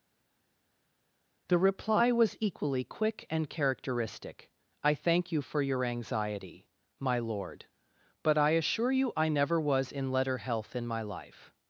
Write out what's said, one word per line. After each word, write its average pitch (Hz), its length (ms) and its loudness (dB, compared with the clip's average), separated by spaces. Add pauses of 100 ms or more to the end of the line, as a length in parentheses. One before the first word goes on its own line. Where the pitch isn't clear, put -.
(1500)
The 175 120 4
reply 208 520 2
was 233 280 4
equally 143 440 0
quick - 460 -4
and 160 180 0
characteristic 127 1000 -4 (340)
"I 151 120 4
thank 170 360 0
you 151 120 0
for - 180 -2
your 135 240 0
anxiety, 107 840 -4 (300)
my 127 220 0
lord; 101 460 -4 (580)
but 151 120 4
I 151 160 4
assure 190 400 0
you 269 240 0
I 156 140 2
never 151 320 2
was 135 300 0
in 135 200 -2
letter 131 280 0
health 113 360 -4
in 120 120 -2
my 113 160 -4
life." 85 500 -10 (160)